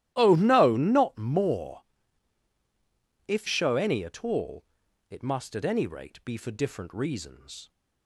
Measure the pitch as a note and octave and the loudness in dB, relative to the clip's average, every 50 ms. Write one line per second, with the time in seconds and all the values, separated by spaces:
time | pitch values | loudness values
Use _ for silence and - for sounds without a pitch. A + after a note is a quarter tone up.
0 | _ _ _ B3 A#3+ G#3 F3+ D#3+ G3 A#3 C4 B3+ E3+ B2+ A2+ A2+ C#3+ G3 B3 C#4+ | _ _ _ 4 6 6 6 6 6 6 6 8 6 6 6 2 2 4 4 4
1 | B3 - _ - G#2+ A#2 C#3+ F#3 G3+ F#3 B2 F2+ D2+ C#2 C2+ - _ _ _ _ | 2 2 _ -8 -4 -2 0 0 0 0 -2 -2 -6 -12 -14 -18 _ _ _ _
2 | _ _ _ _ _ _ _ _ _ _ _ _ _ _ _ _ _ _ _ _ | _ _ _ _ _ _ _ _ _ _ _ _ _ _ _ _ _ _ _ _
3 | _ _ _ _ _ - G3+ G#3+ - - - - F3 C#3 A#2+ A#2+ - G#3+ D3+ G#2+ | _ _ _ _ _ -4 -4 -4 -4 -4 -4 -2 0 0 0 0 0 0 -2 -2
4 | E2+ - - - - A#3 A3 C3 E2+ C2 C#2 - _ _ _ _ _ _ _ _ | -4 -6 -10 -10 -6 -4 -4 -4 -4 -6 -12 -16 _ _ _ _ _ _ _ _
5 | _ _ - - - C3 C#3 B2+ - - - G#2+ F#2 E3 A3 A#3 D3 F#2 D#2+ C#2 | _ _ -16 -10 -6 -6 -6 -6 -6 -8 -8 -6 -4 -2 -2 -2 -4 -4 -8 -12
6 | C2+ - _ - _ B2+ A#2+ A2 - B2 G#2+ - C#3+ C3+ - - F#2 E2 - G2+ | -16 -16 _ -14 _ -10 -10 -8 -8 -10 -4 -4 -6 -6 -4 -12 -12 -10 -6 -6
7 | C3+ E3 C#3+ G2 D2+ C#2 B1+ C2+ C2+ - - - - _ _ _ _ _ _ _ | -6 -4 -6 -8 -10 -14 -18 -20 -20 -20 -18 -18 -20 _ _ _ _ _ _ _
8 | _ | _